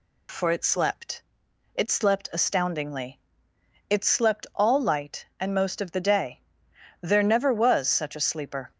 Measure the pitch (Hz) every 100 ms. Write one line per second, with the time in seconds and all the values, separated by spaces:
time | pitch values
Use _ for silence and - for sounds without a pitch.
0 | _ _ - - 170 165 - 185 151 -
1 | - - _ _ _ _ _ - - -
2 | 208 196 - 170 - 185 180 156 147 139
3 | 127 - _ _ _ _ _ _ _ 202
4 | - - 220 208 - - 208 277 233 147
5 | 147 - - _ 196 196 190 - 185 190
6 | 190 202 131 - _ _ _ _ - _
7 | 160 208 202 226 277 214 240 175 131 -
8 | 151 151 - 160 143 143 131